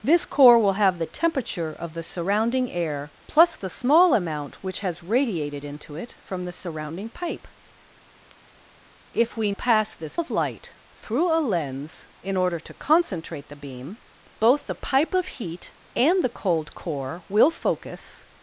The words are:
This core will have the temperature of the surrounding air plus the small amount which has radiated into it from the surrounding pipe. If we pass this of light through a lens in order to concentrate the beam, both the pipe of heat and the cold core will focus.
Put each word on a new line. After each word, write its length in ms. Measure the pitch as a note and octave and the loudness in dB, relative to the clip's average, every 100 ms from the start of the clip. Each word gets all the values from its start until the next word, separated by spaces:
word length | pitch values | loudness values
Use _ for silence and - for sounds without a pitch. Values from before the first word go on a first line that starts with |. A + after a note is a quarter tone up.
This 220 | A3+ E4 | 4 2
core 320 | - - B3+ A#3 | 2 6 8 8
will 220 | G#3 F#3+ | 4 4
have 180 | G3+ F3 | 2 2
the 220 | D#3+ - | -6 -2
temperature 520 | E4+ D4 - - D#3+ | -2 -2 -6 -4 -6
of 220 | D#3 E3 | -6 -8
the 80 | D#3+ | -8
surrounding 720 | E3 - E3+ G#3 A#3 B3+ B3+ | -8 -4 -2 0 0 0 -2
air 420 | F3 E3 C#3+ C#3+ - - | -2 -2 -4 -8 -14 0
plus 280 | D4 E4+ | 4 4
the 140 | - F#3 | 4 -8
small 460 | - B3 D#4 F4+ | -4 4 6 6
amount 400 | A#3+ F3 D3+ C#3+ - | 4 0 -4 -6 -6
which 160 | F#3+ - | -6 -4
has 240 | G3 E3 | -4 -6
radiated 600 | E3 A#3 C4 F3 D3 C#3+ | 0 0 2 -2 -4 -4
into 320 | C#3+ D3 - | -8 -10 -10
it 200 | D3 A#3 - | -10 -10 -14
from 220 | - F3+ | -8 -6
the 80 | F3+ | -6
surrounding 560 | - F3+ D#3 D3+ E3+ A3+ | -6 -6 -6 -6 -6 -8
pipe. 380 | - F4 E3+ - - - - _ _ - - - - - - - - - _ - | -6 -6 -6 -12 -20 -20 -20 _ _ -20 -20 -20 -20 -20 -20 -20 -20 -20 _ -6
If 240 | - A3+ - | -2 0 0
we 140 | G#3+ | -2
pass 420 | G3 A#3 A3 G#3 | -2 2 2 0
this 220 | - D#3 | -8 -6
of 160 | - D#4 | -4 -2
light 420 | G3+ C#3+ G#2+ - - - | 0 0 -4 -16 -20 -20
through 420 | - - A#3 F4 E4 | -20 -4 0 2 2
a 80 | |
lens 640 | C#4+ F3 C#3+ C3 D3+ - - - | 2 0 -2 -6 -8 -12 -18 -10
in 140 | F#3+ F#3+ | -4 0
order 220 | F3+ E3+ | 0 -2
to 140 | - | -8
concentrate 760 | - - E4 - E3+ - D3 - | -14 2 2 2 -6 -6 -10 -8
the 80 | C#3+ | -10
beam, 420 | C#3+ B2+ C3+ A3 - _ - - | -8 -8 -8 -10 -18 _ -20 2
both 260 | A3+ C#4 | 4 4
the 100 | - | 0
pipe 380 | F3 - C4+ D#4+ | -6 0 0 2
of 140 | F#4 - | 0 -2
heat 460 | - F#3 E3+ - - - | -6 -6 -6 -12 -18 -10
and 280 | - C4+ F#4+ | 0 2 2
the 80 | C#4 | 0
cold 420 | - G3 E3 D3+ | 0 0 0 -2
core 500 | - F3+ C#3+ C3 E3+ - | -8 -6 -4 -4 -6 -2
will 220 | G3+ D4 | 4 4
focus. 720 | - G#3+ D#3+ - F3+ - - - - | 4 -2 0 -4 -10 -12 -16 -20 -20